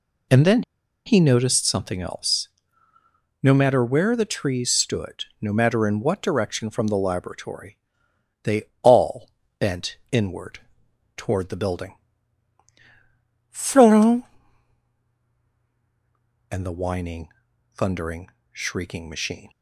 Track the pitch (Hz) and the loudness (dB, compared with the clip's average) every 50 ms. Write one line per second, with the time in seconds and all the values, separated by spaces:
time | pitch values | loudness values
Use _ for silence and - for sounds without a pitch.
0 | _ _ _ _ _ _ 135 127 151 185 214 247 - _ _ _ _ _ _ _ | _ _ _ _ _ _ 6 6 6 6 4 2 0 _ _ _ _ _ _ _
1 | _ - 226 190 165 143 123 120 123 127 - - - - - 101 - - 95 90 | _ 4 4 6 6 6 4 4 2 0 -2 -2 -2 -2 -4 -4 -6 -6 -8 -8
2 | 90 85 - - - - - - - _ _ _ _ _ _ _ _ _ _ _ | -8 -8 -10 -8 -4 -4 -4 -4 -6 _ _ _ _ _ _ _ _ _ _ _
3 | _ _ _ _ _ _ _ _ - 135 135 139 139 135 135 131 120 117 135 151 | _ _ _ _ _ _ _ _ 2 2 4 4 2 2 0 0 0 0 0 0
4 | 185 220 240 233 214 - - - - 143 131 123 123 - - - - - - - | 0 0 -2 -2 -4 -6 -6 -6 -4 -4 -4 -4 -2 -2 -2 -2 -2 -4 -6 -8
5 | - - - - - _ _ _ 107 104 104 110 117 117 117 113 110 104 104 104 | -8 -10 -14 -16 -16 _ _ _ -6 -4 0 0 0 2 2 0 0 0 -2 -2
6 | 110 147 190 - - 208 160 123 104 - - - 113 107 - - 110 110 107 98 | -2 -4 -4 -2 -4 -2 -2 -2 -2 -4 -6 -10 -10 -6 -4 -4 -2 -2 -2 -2
7 | 95 92 90 90 - 95 95 - - 113 - - - 92 _ _ _ _ _ _ | -2 -2 -4 -4 -8 -10 -16 -14 -14 -14 -14 -14 -16 -20 _ _ _ _ _ _
8 | _ _ _ _ _ _ _ _ _ - 107 107 - _ _ _ - 123 123 107 | _ _ _ _ _ _ _ _ _ -2 -2 -2 -4 _ _ _ 6 8 8 8
9 | 82 73 - - - _ _ _ _ _ _ _ - 101 90 90 - - - _ | 6 0 -4 -12 -16 _ _ _ _ _ _ _ -4 -4 -2 -6 -10 -12 -12 _
10 | _ _ - 120 104 95 87 90 90 - - - _ _ _ _ _ _ _ _ | _ _ -2 -2 -2 -2 -6 -10 -14 -16 -18 -20 _ _ _ _ _ _ _ _
11 | _ _ _ - - - 110 95 90 - 101 87 104 98 90 85 90 95 - _ | _ _ _ -12 -4 -4 -2 -2 -4 -6 -8 -6 -4 -4 -4 -6 -10 -16 -16 _
12 | _ _ _ _ _ _ _ _ _ _ _ _ _ _ _ _ _ - _ _ | _ _ _ _ _ _ _ _ _ _ _ _ _ _ _ _ _ -20 _ _
13 | _ _ _ _ _ _ _ _ _ _ _ - - - - 277 247 220 214 208 | _ _ _ _ _ _ _ _ _ _ _ -10 -10 2 6 6 8 8 8 6
14 | 214 226 240 240 - _ _ _ _ _ _ _ _ _ _ _ _ _ _ _ | 4 4 2 0 -4 _ _ _ _ _ _ _ _ _ _ _ _ _ _ _
15 | _ _ _ _ _ _ _ _ _ _ _ _ _ _ _ _ _ _ _ _ | _ _ _ _ _ _ _ _ _ _ _ _ _ _ _ _ _ _ _ _
16 | _ _ _ _ _ _ _ _ _ _ - 92 90 92 85 87 90 90 90 90 | _ _ _ _ _ _ _ _ _ _ -10 -8 -8 -8 -8 -6 -4 -4 -4 -4
17 | 87 85 82 82 82 _ _ _ _ _ _ _ _ _ _ - - 98 92 87 | -6 -8 -10 -12 -14 _ _ _ _ _ _ _ _ _ _ -4 -4 -4 -4 -6
18 | 85 82 82 85 92 - _ _ _ _ _ - - - - 92 87 - - 90 | -8 -10 -10 -12 -16 -20 _ _ _ _ _ -12 -12 -8 -8 -8 -10 -8 -12 -14
19 | 80 80 80 - - - - - - - _ _ | -14 -14 -12 -10 -10 -10 -10 -12 -16 -20 _ _